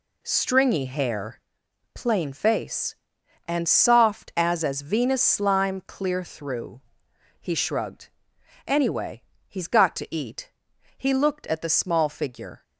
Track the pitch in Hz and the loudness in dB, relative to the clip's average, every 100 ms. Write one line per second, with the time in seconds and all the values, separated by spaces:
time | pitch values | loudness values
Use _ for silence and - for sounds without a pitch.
0 | _ _ - - - 254 269 170 131 135 | _ _ -6 -4 2 4 4 2 -2 -2
1 | 127 107 104 - _ _ _ _ _ - | 0 -2 -6 -12 _ _ _ _ _ -6
2 | 240 208 147 135 214 208 127 - - - | -2 0 -2 0 2 2 -2 -8 -8 -10
3 | _ _ _ _ - 170 170 - - 240 | _ _ _ _ -4 -2 0 2 4 6
4 | 226 202 - - 170 170 156 139 143 220 | 4 0 -8 -2 0 0 -2 -2 -2 0
5 | 254 262 - - 202 190 196 190 - - | 2 2 0 0 2 2 0 -4 -10 -6
6 | 190 180 175 - 139 123 113 113 _ _ | -2 -2 -4 -10 -6 -6 -6 -14 _ _
7 | _ _ _ _ - 165 - 135 104 - | _ _ _ _ -4 -2 0 -2 -2 -8
8 | - _ _ _ _ - - 294 247 127 | -20 _ _ _ _ -20 0 2 2 0
9 | 92 107 _ _ _ 190 165 233 185 - | -4 -8 _ _ _ -8 2 4 4 2
10 | 147 160 123 - - _ _ _ _ _ | -6 -6 -6 -10 -16 _ _ _ _ _
11 | 269 262 294 - - 160 160 - - 165 | 0 2 2 0 -4 -4 0 -2 0 0
12 | 151 - 139 123 98 87 _ | 0 -2 -6 -6 -12 -12 _